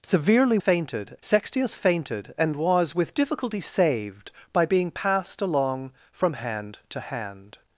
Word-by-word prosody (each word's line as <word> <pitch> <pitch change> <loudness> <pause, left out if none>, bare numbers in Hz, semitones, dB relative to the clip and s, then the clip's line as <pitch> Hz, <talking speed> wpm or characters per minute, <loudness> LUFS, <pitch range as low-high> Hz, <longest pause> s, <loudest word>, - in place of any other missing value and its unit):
Severely 220 - +4
fainted, 170 - -1
Sextius 235 +4 +1
fainted 165 - -1
and 155 -2 +1
was 170 0 +2
with 175 -2 -1
difficulty 260 -8 -1
saved 110 - -1 0.2
by 170 -2 +4
being 180 -1 +1
passed 195 0 -1
along 135 -7 -1 0.2
from 180 -4 0
hand 110 -4 -7
to - - -7
hand. 100 -5 -9
170 Hz, 130 wpm, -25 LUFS, 130-195 Hz, 0.2 s, Severely